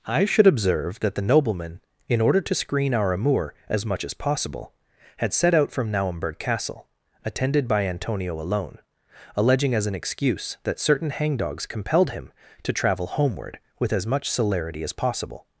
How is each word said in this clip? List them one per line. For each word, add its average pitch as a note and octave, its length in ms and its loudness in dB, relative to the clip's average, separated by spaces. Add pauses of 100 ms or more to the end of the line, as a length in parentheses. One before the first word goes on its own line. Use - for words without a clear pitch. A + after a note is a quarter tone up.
"I B2+ 200 2
should G#3 220 6
observe F#2 540 2
that G2+ 120 0
the - 80 -2
nobleman, G2 580 2 (300)
in A2+ 120 2
order D3 200 4
to - 140 -4
screen C#3 400 -2
our G2+ 180 2
amour G2 400 0 (160)
as G#2 160 0
much G2+ 180 -2
as C#2+ 120 -8
possible, C#2+ 580 -6 (440)
had A2 140 -2
set E3+ 220 2
out D3+ 180 4
from A2+ 200 -2
Nauemberg F2+ 480 -2
Castle, - 480 -6 (360)
attended C3 440 0
by G#2+ 180 2
Antonio F2+ 560 -4
alone, F2 380 -4 (560)
alleging B2+ 400 2
as G#2 100 2
an G2+ 100 -2
excuse - 680 -4
that - 160 -4
certain D3+ 320 2
hangdogs A2 560 -4
compelled D3 440 0
him D2+ 220 -10 (300)
to - 100 -2
travel F#2 340 0
homeward F2+ 520 -2 (180)
with A#2+ 160 0
as G2 140 0
much C3+ 240 -2
celerity E2+ 500 0
as D#2 120 -4
possible. - 520 -4 (160)